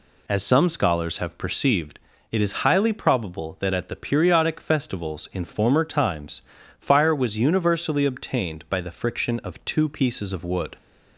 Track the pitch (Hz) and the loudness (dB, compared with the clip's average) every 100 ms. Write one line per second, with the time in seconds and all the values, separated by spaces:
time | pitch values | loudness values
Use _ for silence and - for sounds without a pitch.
0 | _ _ - 101 - 127 175 - 90 85 | _ _ -2 -2 4 4 4 2 2 2
1 | 82 - 104 - - - 139 98 76 - | 0 -4 -6 -6 -6 -2 0 0 -2 -14
2 | _ _ _ 110 101 - 135 175 226 220 | _ _ _ -2 -2 2 2 4 2 0
3 | - 131 104 92 80 90 98 92 - 104 | 2 2 0 -6 -8 -2 0 0 -4 -10
4 | - 147 175 170 160 160 - 156 - 90 | -2 2 4 2 0 -4 0 0 0 -6
5 | 80 78 - 92 85 - 110 147 160 - | -4 -6 -8 -8 -6 0 2 2 0 0
6 | 113 80 73 - _ - - _ - 147 | 0 -2 -10 -14 _ -20 -20 _ 2 4
7 | 160 151 123 104 131 185 170 165 - 143 | 4 2 0 2 2 4 2 0 0 0
8 | 139 127 - 127 90 80 - 95 87 - | 0 -2 -4 -2 -2 -6 -4 -4 -4 -4
9 | - - - 117 95 - - - 151 - | -4 -2 -2 -2 -4 -8 -4 0 0 2
10 | 127 - 98 92 87 90 78 - _ _ | 0 0 -6 -4 -2 -2 -2 -8 _ _
11 | _ | _